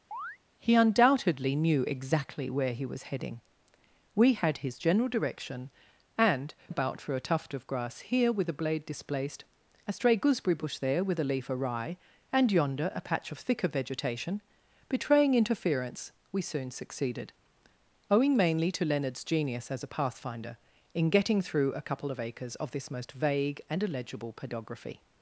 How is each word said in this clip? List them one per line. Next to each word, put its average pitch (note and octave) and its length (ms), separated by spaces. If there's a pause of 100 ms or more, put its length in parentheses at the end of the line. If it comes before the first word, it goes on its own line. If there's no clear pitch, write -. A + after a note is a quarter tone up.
(580)
He A#3 160
undoubtedly A3 800
knew D3+ 320
exactly C3+ 640
where C3 220
he B2+ 120
was B2+ 180
heading. B2+ 380 (720)
We B3 180
had D#3+ 260
his B2+ 180
general G#3+ 320
direction, C3+ 640 (460)
and D3+ 360 (140)
about - 320
for - 160
a C3 60
tuft - 320
of C3+ 140
grass A#2+ 320
here A#3+ 340
with F#3+ 160
a D#3 40
blade D#3 320
displaced, C#3+ 600 (420)
a G3+ 60
stray A#3+ 220
gooseberry A3 400
bush D3+ 240
there C#3 240
with F#3 160
a D#3 40
leaf C3+ 260
awry, B2+ 480 (340)
and C4 200
yonder D3 440
a D#3+ 60
patch - 300
of D3 60
thicker - 300
vegetation, C3+ 760 (480)
betraying C#4+ 460
interference, D#3 760 (200)
we G3 100
soon C3 300
succeeded, B2 600 (800)
owing C4+ 260
mainly E3 360
to F3+ 140
Leonard's C#3+ 380
genius C#3 480
as C3 120
a C#3 60
pathfinder, A#2 680 (380)
in E3 160
getting G3+ 300
through C#3 320
a - 80
couple C#3+ 300
of B2+ 80
acres A#2+ 360
of C#3+ 160
this - 180
most B2 220
vague C#3+ 580
and F3+ 140
illegible B2 500
pedography. A#2 680 (200)